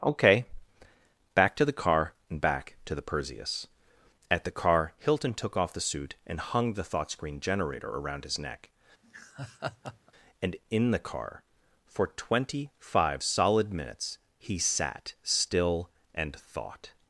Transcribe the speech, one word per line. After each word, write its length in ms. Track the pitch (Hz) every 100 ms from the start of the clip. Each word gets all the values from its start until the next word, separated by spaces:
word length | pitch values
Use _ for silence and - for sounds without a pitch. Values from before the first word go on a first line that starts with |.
"Okay. 440 | 143 147 104 104 - - - _ - _ _ _ _
Back 200 | - 95 -
to 80 |
the 80 | 147
car 400 | 135 90 80 82 _ _
and 120 | 78
back 360 | 78 69 - -
to 100 | -
the 80 | 71
Perseus." 640 | - 78 67 58 - - - _ _ _ _ _ _
At 140 | 87
the 120 | 92 -
car 360 | 90 82 80 _
Hilton 380 | - 151 131
took 200 | 110 107
off 180 | 101 90
the 140 | - -
suit 280 | 73 69 -
and 140 | - 82
hung 340 | - 120 120
the 100 | 101
thought 280 | 92 85 78
screen 280 | - 78 71
generator 500 | 95 98 80 64 -
around 340 | 65 71 143
his 160 | - -
neck; 300 | 143 110 - _ _ _ _ - - - 135 - 131 - 127 - _ _ _ _
and 140 | 92 85 _
in 220 | 110 120
the 80 | 104
car, 420 | - 65 52 - _ _ _ _ _
for 180 | - 95
twenty 640 | - - 117 131 143 143 _
five 460 | - 98 80 71
solid 500 | - - 95 110 104
minutes, 460 | 90 64 53 - - _ _
he 200 | - 92
sat 560 | - - 71 - - -
still 680 | - - - 92 87 85 85 _ _
and 220 | - 76 -
thought. 560 | - - 50 - - _